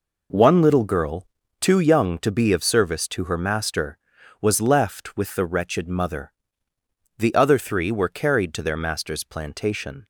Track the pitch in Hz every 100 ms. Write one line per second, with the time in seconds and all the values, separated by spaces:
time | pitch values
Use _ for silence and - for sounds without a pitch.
0 | _ _ _ 98 120 180 156 143 104 92
1 | 76 85 _ _ _ _ - 190 156 160
2 | 95 85 113 101 113 85 - 117 92 80
3 | - - 87 85 92 107 107 - 73 -
4 | _ _ - _ 107 104 113 143 104 -
5 | - - 101 - 87 87 87 - 85 90
6 | 90 73 - _ _ _ _ _ _ _
7 | _ - 113 - 139 135 - 98 85 110
8 | 90 - 147 131 90 82 80 78 82 80
9 | - 78 - 80 78 - 107 104 - 69